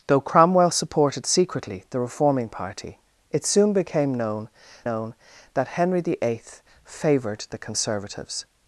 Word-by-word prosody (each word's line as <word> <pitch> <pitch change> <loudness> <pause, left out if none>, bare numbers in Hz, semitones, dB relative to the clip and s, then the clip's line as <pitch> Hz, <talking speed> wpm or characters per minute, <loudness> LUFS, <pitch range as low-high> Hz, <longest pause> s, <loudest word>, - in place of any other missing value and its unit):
Though 140 -1 +5
Cromwell 175 +3 +6
supported 150 -3 +1
secretly 120 - 0
the 130 - -3
reforming 125 -1 0
party - - -11 0.3
it 155 -2 -3
soon 205 0 +5
became 155 -9 0
known 110 -1 -4 0.3
known 115 0 -5 0.4
that 135 +4 -2
Henry 175 +1 +2
the 170 0 -3
Eighth. 115 -1 -4 0.2
favoured 120 -8 -1
the 110 - -10
conservatives. 105 -2 -4
135 Hz, 130 wpm, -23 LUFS, 110-165 Hz, 0.4 s, Cromwell